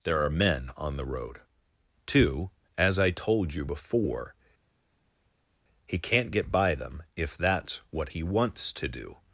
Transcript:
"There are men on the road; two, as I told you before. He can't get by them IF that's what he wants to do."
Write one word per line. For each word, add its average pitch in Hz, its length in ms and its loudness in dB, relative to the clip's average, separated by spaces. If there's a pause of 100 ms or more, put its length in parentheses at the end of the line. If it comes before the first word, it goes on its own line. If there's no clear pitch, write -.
"There 78 200 2
are 73 80 2
men 76 460 2
on 73 200 -4
the 69 80 -4
road; 62 360 -8 (640)
two, 90 460 2 (260)
as 92 200 4
I 95 120 4
told 92 440 0
you 73 120 -4
before. 69 720 -2 (1500)
He - 120 0
can't 117 340 0
get 95 180 0
by 92 240 4
them 64 300 -8 (100)
IF 80 220 -4
that's 90 440 0 (100)
what 76 200 -4
he 82 140 -4
wants 104 500 0
to - 160 -6
do." 57 280 -12 (160)